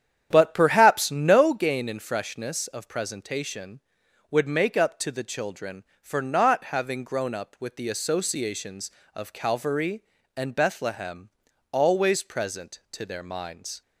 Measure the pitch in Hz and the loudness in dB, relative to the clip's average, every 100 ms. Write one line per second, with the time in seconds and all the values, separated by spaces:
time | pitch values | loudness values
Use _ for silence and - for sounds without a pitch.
0 | _ _ _ 156 160 - 160 175 220 - | _ _ _ 6 6 4 4 8 8 8
1 | - 143 151 214 311 240 165 135 120 107 | -4 0 6 6 6 2 -2 -2 -4 -8
2 | - 113 - - 113 165 - 120 - 123 | -4 -4 -4 -8 -8 -8 -8 -12 -8 -6
3 | 107 104 - 139 143 110 95 120 _ _ | -6 -10 -8 -8 -6 -10 -14 -18 _ _
4 | _ _ _ 151 143 151 220 220 160 _ | _ _ _ 2 2 0 2 2 0 _
5 | - 127 117 - 104 90 98 95 _ _ | -8 -8 -8 -8 -8 -8 -12 -12 _ _
6 | - 143 131 156 240 247 - 135 127 131 | -6 -6 -2 2 2 2 -2 -4 -4 -8
7 | 123 135 131 107 101 _ 127 - 117 107 | -4 -4 -4 -6 -10 _ -10 -6 -6 -4
8 | - 165 185 156 110 101 101 95 - _ | -2 -2 -2 -4 -4 -6 -10 -12 -14 _
9 | _ 104 104 - 117 120 147 147 160 214 | _ -12 -12 -4 -2 0 -2 -2 -4 -6
10 | _ _ _ - 131 127 165 - 120 104 | _ _ _ -8 -4 0 0 0 -6 -6
11 | 90 87 98 _ _ _ _ 131 156 190 | -10 -10 -18 _ _ _ _ 2 4 4
12 | 190 196 - 131 101 95 87 - _ - | 2 0 -4 -4 -4 -6 -14 -18 _ -14
13 | 98 90 90 90 87 85 - - _ _ | -10 -10 -8 -8 -10 -12 -14 -16 _ _